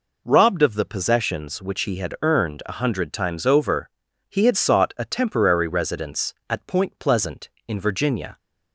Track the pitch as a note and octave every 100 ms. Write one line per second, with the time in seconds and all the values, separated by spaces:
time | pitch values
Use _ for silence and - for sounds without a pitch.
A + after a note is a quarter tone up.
0 | _ _ A#2+ C#3+ A3+ F3+ C#3+ G#2 G2+ G2
1 | F2+ A#2 - E2 D2 - F#2+ F#2+ - F#2
2 | F2+ - D#3+ D3+ E2 D2 - - B2 F#2
3 | E2 - F#2 E2 B2 D3 A2+ D2+ - _
4 | _ _ _ G3 A3+ G3+ - G#2 F#2 -
5 | A#2 - B3 B2 G2 F2 E2 F2 E2 E2
6 | D2+ - - _ _ A2+ - F3+ F#3+ _
7 | C#3+ A#2 F2 - - _ - G#2+ G#2 G2
8 | D3 A2 D2 - _ _ _